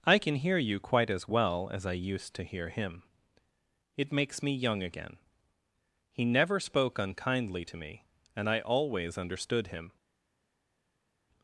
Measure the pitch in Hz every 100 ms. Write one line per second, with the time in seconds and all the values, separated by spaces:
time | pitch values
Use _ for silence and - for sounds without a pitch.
0 | - 202 160 143 165 185 117 98 - 123
1 | 110 95 - 113 101 87 98 98 95 90
2 | 92 98 - - 87 92 85 117 101 85
3 | - _ _ _ _ _ _ _ _ -
4 | 143 143 139 - 143 135 123 104 90 -
5 | 78 - _ _ _ _ _ _ _ _
6 | _ - 120 123 143 196 - 143 127 -
7 | 98 92 127 127 113 87 85 82 78 -
8 | _ _ _ - 107 110 - 127 151 101
9 | 85 95 87 92 - 120 101 85 85 _
10 | _ _ _ _ _ _ _ _ _ _
11 | _ _ _ _